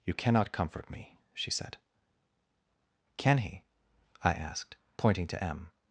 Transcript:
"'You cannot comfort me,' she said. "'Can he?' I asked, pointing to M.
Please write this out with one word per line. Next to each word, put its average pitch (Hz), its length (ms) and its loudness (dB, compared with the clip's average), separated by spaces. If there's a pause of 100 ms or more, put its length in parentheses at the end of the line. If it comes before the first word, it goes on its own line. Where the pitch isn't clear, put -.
"'You 90 80 0
cannot 113 380 4
comfort - 380 -4
me,' - 280 -14 (160)
she - 180 -6
said. - 260 -6 (1400)
"'Can 139 220 4
he?' 90 260 -4 (580)
I 87 120 4
asked, 80 440 -8 (200)
pointing 92 320 2
to - 160 -4
M. 82 280 -6 (200)